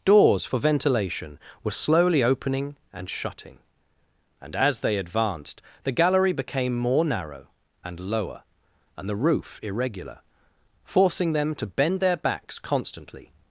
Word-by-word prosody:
Doors 200 - +7
for 130 - -1
ventilation 115 - 0 0.3
were - - -2
slowly 165 -2 +4
opening 135 +3 0 0.2
and 90 -1 -10
shutting. - - -7 0.8
And 75 +3 -12
as 135 -3 +2
they 105 - 0
advanced 95 -4 -3 0.2
the 135 - -1
gallery 185 +6 +4
became 130 -3 -2
more 125 +6 +2
narrow 75 - -4 0.4
and 90 -1 -9
lower, 100 +2 -4 0.5
and 95 - -9
the 105 - -2
roof 150 +9 0
irregular, 105 -1 -5 0.6
forcing 180 -3 +2
them 150 0 0
to 110 - -4
bend 140 - 0
their 185 -2 +2
backs - - -3
constantly. - - -5
130 Hz, 135 wpm, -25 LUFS, 100-155 Hz, 0.8 s, Doors